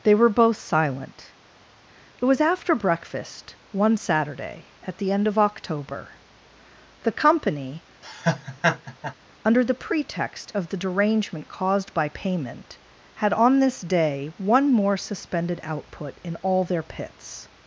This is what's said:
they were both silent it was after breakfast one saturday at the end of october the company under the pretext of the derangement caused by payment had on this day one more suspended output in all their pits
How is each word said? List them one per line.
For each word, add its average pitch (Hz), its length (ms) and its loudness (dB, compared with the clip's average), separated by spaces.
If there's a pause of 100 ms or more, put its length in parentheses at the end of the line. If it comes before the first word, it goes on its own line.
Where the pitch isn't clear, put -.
they 208 120 8
were 233 140 6
both 226 280 4
silent 143 760 -4 (880)
it 254 40 0
was 262 160 4
after 339 340 2
breakfast - 800 -4 (160)
one 214 260 2
saturday 147 760 -4 (100)
at - 140 -8
the 190 140 0
end 202 160 2
of 208 100 0
october 170 840 -2 (840)
the 226 80 2
company 160 720 0 (1600)
under 233 180 6
the 247 120 2
pretext - 800 -4
of 180 140 -2
the 190 80 -4
derangement 202 680 0
caused 190 460 -2
by 151 160 0
payment 151 720 -6 (360)
had 208 180 0
on 247 260 4
this 269 220 2
day 156 560 0
one 254 360 2
more 202 240 2
suspended 170 680 -4
output 151 600 -8
in 170 140 -6
all 185 280 0
their 170 180 -2
pits - 640 -12 (200)